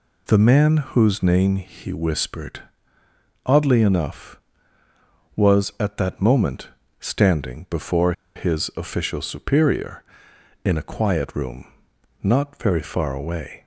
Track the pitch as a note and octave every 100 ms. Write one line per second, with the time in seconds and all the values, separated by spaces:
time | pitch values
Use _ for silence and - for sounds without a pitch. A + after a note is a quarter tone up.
0 | _ _ - G#2+ A2 C#3 D3+ D#3 - B2
1 | A2 F#2+ F2+ F2+ F#2+ F#2+ F2+ - - E2
2 | E2 D#2 - E2 D2 - - _ _ _
3 | _ _ _ _ - C#3+ D3 A#2+ G#2+ F#2
4 | D2 - - - _ _ _ _ _ _
5 | _ _ _ - G2+ G2+ G2 _ G#2 -
6 | F#2 - G2+ C3+ E2 B1+ - _ _ _
7 | - - G2 D#2+ B1+ B1+ F2 E2 - F2
8 | F2+ F2 _ - F2+ D#2 - - F2 F2
9 | - D2 - D2+ - C#3+ D#3 B1+ G1+ -
10 | _ - - _ _ _ G2+ E2 - -
11 | G#2+ E2+ C#2 - C2 B1 - _ _ _
12 | _ _ F#2+ B2+ C#3 - A2+ E2+ - F#2
13 | D2 C#2 D2+ E2+ C#2+ -